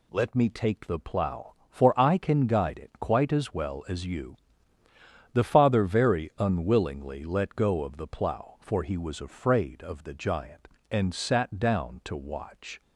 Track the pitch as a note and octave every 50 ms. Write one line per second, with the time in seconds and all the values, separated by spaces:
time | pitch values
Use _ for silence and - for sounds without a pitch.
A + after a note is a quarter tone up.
0 | _ _ - F#2+ A2+ A2 - B2 A#2+ G#2+ - - - G#2+ G#2 _ - - F2 D#2+
1 | _ - - F#2+ D#2+ C#2+ - - - - _ _ _ _ _ - C#3 B2+ - B2
2 | B2+ C#3+ F3+ F#3+ - - D3+ D3 C3+ A2 A#2 G#2+ F2+ D2+ - - - - - _
3 | - - A2 B2 D3 C#3+ D3+ D3 C3+ - - E2+ D2+ C#2+ C#2 C#2 - - F2+ F2
4 | F#2 F2+ F2 D#2 C2 B1+ - _ _ _ _ _ _ _ _ _ _ _ _ _
5 | - - - - _ _ _ A#2+ A2+ - - D3+ C#3+ C#3+ B2+ A2+ G2+ F2+ F#2 A2+
6 | B2+ B2 G2 D#2+ D#2+ D#2+ _ - G2+ G2 F#2 E2+ E2 F#2+ A#2 A2+ F#2 C#2+ C#2 C#2
7 | C#2 C#2 C#2 C#2 D2+ E2 F2 G2 G2+ - - - A2 G#2 F#2+ D#2+ C#2+ C#2 C2 C#2+
8 | D#2+ - - - G2+ E2+ C#2 - - - - _ _ - A2+ F#2 D2+ G2+ G2 E2+
9 | E2+ D#2+ D2 - C#2+ C2+ - - - B2+ B2+ A#2 F2+ C2+ C2 - D#2+ E2 E2+ C#2
10 | D#2 D#2+ C#2+ - - G#2 F2 D2+ C2 B1+ - - _ - _ _ _ _ - G#2
11 | F#2+ F2+ E2 - - - C3 A#2+ B2 - - F#2 A#2+ A#2 A2+ F2+ C2 A#1+ B1 -
12 | _ - E2+ D2 C2+ C#2 D2+ C#2+ A1 - - _ - - - - _ _ _